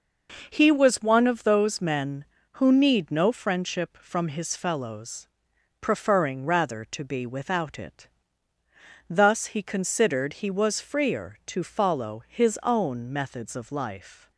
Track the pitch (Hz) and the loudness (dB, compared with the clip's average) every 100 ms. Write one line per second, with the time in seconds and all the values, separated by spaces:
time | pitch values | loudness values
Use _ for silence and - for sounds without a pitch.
0 | _ _ _ - - - 302 285 269 - | _ _ _ -20 -12 4 4 6 4 4
1 | 214 226 247 233 220 208 208 - 170 147 | 4 6 4 2 2 4 2 0 -2 -2
2 | 139 139 - _ _ - 262 262 277 233 | -2 -8 -12 _ _ 2 4 6 6 2
3 | 156 151 190 - 214 180 180 - 170 _ | 0 2 2 0 -4 -2 -2 -4 -6 _
4 | - 180 170 143 165 - 185 156 120 107 | -6 -4 -2 -4 -8 -6 -4 -4 -6 -10
5 | 117 - - _ _ _ _ _ - 208 | -12 -16 -18 _ _ _ _ _ -4 -2
6 | - 196 151 131 139 175 147 110 110 - | 2 2 2 -2 0 0 0 -6 -10 -12
7 | 135 131 123 131 147 180 151 - 82 _ | -8 -6 -6 -8 -4 -4 -4 -10 -14 _
8 | _ _ _ _ _ _ _ _ - - | _ _ _ _ _ _ _ _ -20 -20
9 | _ 175 202 220 - 220 - 196 180 - | _ 4 4 4 -4 -8 -4 -4 -4 0
10 | 220 135 143 - 202 190 214 - - 285 | 2 2 -4 -6 -6 -2 -2 -2 -4 -2
11 | 277 127 87 - - 185 170 - 196 151 | -2 -2 -8 -16 -8 -6 -6 0 0 0
12 | 110 110 _ - 233 214 - 233 170 120 | -4 -10 _ 0 0 2 -2 0 0 -4
13 | 120 143 135 127 110 131 110 143 123 95 | -6 -6 -6 -8 -10 -10 -8 -6 -6 -8
14 | - - _ | -16 -20 _